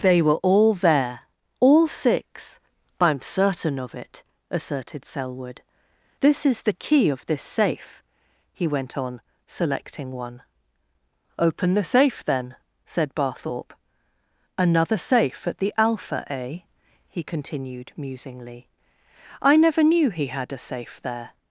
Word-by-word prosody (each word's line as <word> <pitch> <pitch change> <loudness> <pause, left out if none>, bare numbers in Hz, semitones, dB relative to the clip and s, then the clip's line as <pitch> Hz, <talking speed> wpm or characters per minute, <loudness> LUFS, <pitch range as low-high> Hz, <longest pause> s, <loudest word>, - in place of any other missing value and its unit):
"They 180 -3 +5
were 150 0 +3
all 205 +4 +5
there 145 - +2 0.4
all 295 +6 +7
six. 315 - -1 0.4
I'm 155 -7 +3
certain 185 -6 +1
of 125 -2 -8
it," - - -13 0.3
asserted 140 +1 -4
Selwood. 130 -2 -7 0.6
"This 290 +1 +5
is 265 -6 +2
the 215 - +1
key 270 - +3
of 135 -3 -4
this 155 -3 -2
safe," - - -1 0.5
he 175 - -4
went 140 -5 -3
on, 125 -3 -5 0.2
selecting 140 -4 -4
one. 125 -1 -9 1.0
"Open 170 +2 +1
the 205 - +2
safe, 255 +7 +4
then," 130 -1 -2 0.3
said 155 -5 -3
Barthorpe. 140 -4 -5 0.8
"Another 170 +3 +3
safe 225 - +2
at 175 - -4
the 195 +2 0
Alpha, 220 -1 0
eh?" 135 +5 -7 0.5
he 175 - -6
continued, 135 -5 -8
musingly. 125 -3 -11 0.7
"I 285 +2 +6
never 320 0 +5
knew 315 -2 +5
he 160 -8 -4
had 130 0 -6
a 135 - -6
safe 120 -1 -6
there. 120 -1 -8
155 Hz, 130 wpm, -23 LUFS, 130-200 Hz, 1.0 s, all